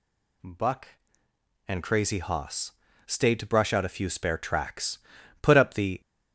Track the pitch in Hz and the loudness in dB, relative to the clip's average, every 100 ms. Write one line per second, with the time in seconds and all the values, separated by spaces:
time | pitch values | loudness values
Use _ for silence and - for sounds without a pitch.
0 | _ _ _ _ 90 87 113 131 - _ | _ _ _ _ -18 -2 -2 -2 -12 _
1 | _ _ _ _ _ _ - 92 - 110 | _ _ _ _ _ _ -6 -6 0 0
2 | 101 101 - 82 71 - - _ _ _ | 0 -4 -4 -4 -4 -10 -10 _ _ _
3 | - - 120 113 107 110 104 104 95 - | -10 0 2 2 2 2 4 0 -2 -4
4 | 92 - 90 80 - 80 71 - - - | -6 -2 -2 -4 -2 -2 -4 -8 -8 -10
5 | _ - - _ - 143 120 - 98 92 | _ -20 -20 _ 6 6 6 0 -4 -4
6 | _ _ _ | _ _ _